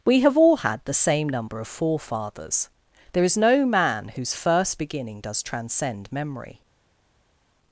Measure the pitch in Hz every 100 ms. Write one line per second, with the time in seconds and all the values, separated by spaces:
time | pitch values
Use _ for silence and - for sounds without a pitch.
0 | - 262 277 277 330 311 110 110 - 139
1 | - 147 151 131 110 110 110 - 160 156
2 | - 113 104 - 78 - - _ _ _
3 | - 180 180 214 220 269 262 247 160 110
4 | 101 131 123 - 175 170 190 - 151 147
5 | 117 104 107 104 - 123 117 - 139 101
6 | 98 139 151 131 - - _ _ _ _
7 | _ _ _ _ _ _ _